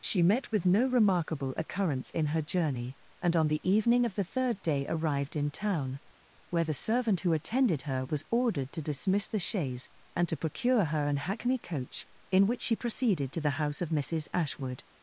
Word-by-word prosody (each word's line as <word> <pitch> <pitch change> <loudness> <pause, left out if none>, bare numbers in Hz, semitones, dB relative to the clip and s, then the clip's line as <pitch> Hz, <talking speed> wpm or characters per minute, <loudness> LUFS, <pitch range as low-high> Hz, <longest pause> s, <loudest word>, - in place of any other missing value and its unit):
She 180 -4 +2
met 215 +10 +2
with 210 -5 0
no 200 +8 +4
remarkable 175 - +1
occurrence 160 -5 -1
in 155 -2 -1
her 160 +2 0
journey; 140 -6 -2 0.2
and 175 -2 +2
on 160 -2 +3
the 155 0 0
evening 220 +6 +3
of 230 -6 -2
the 200 - +1
third 245 +2 -1
day 140 -4 0
arrived 150 -3 -1
in 145 -1 0
town; 145 -8 -2 0.5
where 170 -1 +1
the 155 -1 -1
servant 220 - +2
who 175 -3 +1
attended 160 - +1
her 130 -1 -1
was 150 +3 -2
ordered 230 - +1
to 160 - -4
dismiss 185 +8 +1
the 215 - -2
chaise, 140 - -1 0.3
and 175 0 +1
to 160 - 0
procure 215 - +1
her 150 -1 -1
an 145 -1 +1
hackney 215 - -1
coach, 150 - -5 0.2
in 195 +1 +5
which 240 +3 -1
she 225 - +2
proceeded 210 - 0
to 165 - -2
the 145 -2 0
house 150 0 -1
of 170 -2 -2
Missus 155 +1 0
Ashwood. 135 -6 -2
165 Hz, 195 wpm, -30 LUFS, 145-205 Hz, 0.5 s, in